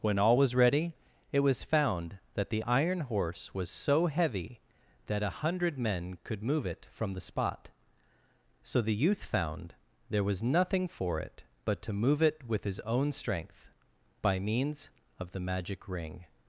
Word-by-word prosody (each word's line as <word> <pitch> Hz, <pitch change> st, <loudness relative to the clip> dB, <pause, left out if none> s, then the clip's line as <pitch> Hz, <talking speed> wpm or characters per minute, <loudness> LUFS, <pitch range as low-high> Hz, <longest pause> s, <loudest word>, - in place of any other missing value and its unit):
When 105 Hz, -2 st, +2 dB
all 110 Hz, +4 st, +6 dB
was 130 Hz, -2 st, +4 dB
ready, 145 Hz, +7 st, +5 dB, 0.4 s
it 140 Hz, -, +3 dB
was 140 Hz, -3 st, +4 dB
found 105 Hz, -, +1 dB, 0.2 s
that 100 Hz, +2 st, -2 dB
the 110 Hz, 0 st, 0 dB
iron 150 Hz, +11 st, +2 dB
horse 100 Hz, -, -3 dB
was 95 Hz, -2 st, -2 dB
so 155 Hz, +5 st, +4 dB
heavy 125 Hz, -, -1 dB, 0.5 s
that 105 Hz, 0 st, -1 dB
a 100 Hz, -, +1 dB
hundred 170 Hz, -, -1 dB
men 90 Hz, -6 st, -2 dB
could 105 Hz, -2 st, -6 dB
move 145 Hz, +3 st, 0 dB
it -, -, -6 dB
from 105 Hz, -4 st, -4 dB
the 95 Hz, -, -6 dB
spot, -, -, -3 dB, 0.9 s
so 125 Hz, -, +1 dB
the 110 Hz, -1 st, +1 dB
youth 170 Hz, -, +2 dB
found 75 Hz, -2 st, -3 dB, 0.4 s
there 105 Hz, -2 st, +2 dB
was 100 Hz, +1 st, 0 dB
nothing 180 Hz, -, +2 dB
for 85 Hz, -, -2 dB
it -, -, -11 dB, 0.2 s
but -, -, 0 dB
to 110 Hz, -, -4 dB
move 130 Hz, +9 st, +2 dB
it 155 Hz, -2 st, +3 dB
with 110 Hz, -3 st, -1 dB
his 95 Hz, -2 st, -2 dB
own 130 Hz, +6 st, +1 dB
strength 110 Hz, -, -4 dB, 0.5 s
by 95 Hz, -2 st, +2 dB
means 130 Hz, +9 st, -1 dB, 0.3 s
of 90 Hz, -1 st, -7 dB
the 95 Hz, -, -6 dB
magic 90 Hz, +2 st, -4 dB
ring. 90 Hz, -2 st, -7 dB
110 Hz, 170 wpm, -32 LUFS, 95-145 Hz, 0.9 s, all